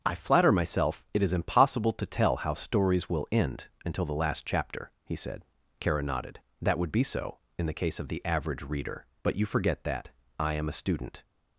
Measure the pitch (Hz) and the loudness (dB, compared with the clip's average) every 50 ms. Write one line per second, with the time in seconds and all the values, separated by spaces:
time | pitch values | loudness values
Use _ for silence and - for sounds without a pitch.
0 | _ 90 87 - - - 139 165 185 160 110 90 85 - - 92 78 76 - - | _ -4 -6 -4 0 4 4 6 6 6 6 4 2 2 2 2 2 0 0 -4
1 | _ _ - 107 98 87 90 87 - - - 123 135 143 - 113 107 113 110 - | _ _ 0 0 2 2 2 0 -2 2 6 6 6 6 4 0 0 0 0 -2
2 | 98 - - - 113 82 65 - - 78 76 - - - - 104 98 95 92 90 | -6 -4 0 2 2 2 2 0 -2 -4 -4 -4 -4 0 2 2 4 4 4 2
3 | - - 87 78 - - - 117 92 67 58 - - - _ _ - 82 80 - | 2 0 -2 -2 -2 0 2 2 2 2 -2 -8 -12 -18 _ _ -8 -4 -2 -2
4 | 90 76 73 76 80 78 71 - - - - 85 76 - - - - - _ _ | -2 0 0 0 0 0 -2 -4 -4 -2 -2 -2 -2 -2 -8 -12 -12 -12 _ _
5 | _ _ 82 - - - 50 50 - _ _ _ _ _ _ _ - 95 76 76 | _ _ -6 -6 -4 -8 -8 -10 -12 _ _ _ _ _ _ _ 0 0 0 0
6 | 73 71 67 62 - - - - _ _ _ _ 92 95 87 78 90 80 - 110 | 0 -2 -4 -4 -6 -8 -14 -16 _ _ _ _ 0 0 0 0 0 0 0 0
7 | 135 - - - - - - _ _ _ _ - 85 80 78 - 90 82 - - | 0 0 -2 -4 -6 -6 -10 _ _ _ _ -4 -4 -4 -2 -2 -2 -2 -2 -4
8 | 73 69 82 80 - 85 82 78 69 78 69 - 71 69 73 71 65 - - - | -6 -6 -8 -6 -4 -2 -2 -2 -2 -4 -6 -6 -6 -6 -4 -4 -4 -6 -10 -10
9 | - _ _ _ _ - - - 107 - - 120 87 92 78 - _ 78 69 60 | -14 _ _ _ _ -2 0 0 -2 0 0 0 0 0 -2 -2 _ -4 -4 -4
10 | - - _ _ _ _ _ - 78 78 76 76 76 76 - - - 95 85 - | -6 -12 _ _ _ _ _ -4 -2 -2 0 -2 -2 -2 -4 -2 0 0 -2 -2
11 | 60 - - - _ _ _ _ _ _ _ | -4 -10 -10 -16 _ _ _ _ _ _ _